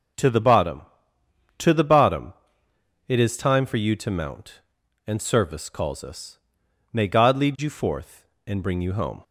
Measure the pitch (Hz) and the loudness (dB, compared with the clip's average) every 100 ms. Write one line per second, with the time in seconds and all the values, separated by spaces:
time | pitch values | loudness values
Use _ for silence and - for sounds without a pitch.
0 | _ - 139 113 117 113 85 69 - _ | _ 0 2 2 6 4 4 -6 -16 _
1 | _ _ _ _ _ _ 170 156 151 151 | _ _ _ _ _ _ 2 2 4 4
2 | 117 78 62 _ _ _ _ _ _ _ | 4 0 -10 _ _ _ _ _ _ _
3 | - 123 113 - 139 135 131 120 107 107 | -4 0 0 0 0 0 0 -2 -2 -2
4 | - 90 73 58 - - _ _ _ _ | -4 -6 -6 -10 -18 -20 _ _ _ _
5 | - 110 - 123 85 73 - - 80 69 | -8 -6 0 0 0 -6 -14 -8 -8 -8
6 | 67 - - _ _ _ _ _ _ 117 | -14 -16 -18 _ _ _ _ _ _ -4
7 | 101 113 120 135 143 135 151 - 101 69 | 0 4 4 4 -2 -2 -8 -4 -4 -4
8 | - - _ _ - 101 92 90 90 101 | -10 -20 _ _ -8 -6 -4 -4 -4 -4
9 | 73 52 _ | -6 -8 _